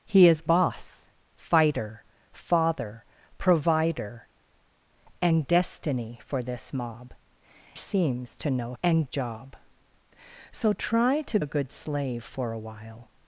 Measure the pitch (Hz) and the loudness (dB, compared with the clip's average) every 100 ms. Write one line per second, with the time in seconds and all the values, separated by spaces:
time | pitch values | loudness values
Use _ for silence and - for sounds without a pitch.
0 | - 196 175 160 - 170 147 - - - | 4 8 8 6 2 2 2 -2 -14 -18
1 | - _ _ _ - 165 156 135 107 110 | -20 _ _ _ 0 4 4 0 -8 -12
2 | _ _ _ - - 170 165 160 107 113 | _ _ _ -20 0 2 2 0 -6 -10
3 | _ _ _ - - 165 156 160 165 156 | _ _ _ -2 2 2 4 2 2 -2
4 | 104 117 - _ _ _ _ _ _ _ | -8 -10 -20 _ _ _ _ _ _ _
5 | - - 175 165 143 170 180 - 156 127 | -20 -2 2 2 4 2 2 -4 -4 -4
6 | 113 117 - 131 120 123 - 131 120 113 | -4 -12 -6 -4 -4 -6 -6 -6 -6 -8
7 | 123 - _ _ _ - - - - 196 | -16 -20 _ _ _ -20 -14 -10 -2 0
8 | 160 123 123 - 151 127 120 127 143 160 | 0 0 -6 -6 -2 -2 -2 -2 2 2
9 | 143 143 123 110 131 - - _ _ _ | 2 -4 -4 -6 -14 -20 -20 _ _ _
10 | _ - - - - - 220 202 - 226 | _ -20 -20 -20 -14 -2 0 0 0 2
11 | 240 294 - 202 147 147 139 - - 143 | 2 2 0 -2 0 -2 -4 -8 -4 -2
12 | 135 120 - - 120 113 110 107 110 113 | -2 -4 -8 -6 -4 -4 -8 -12 -14 -16
13 | 120 _ | -20 _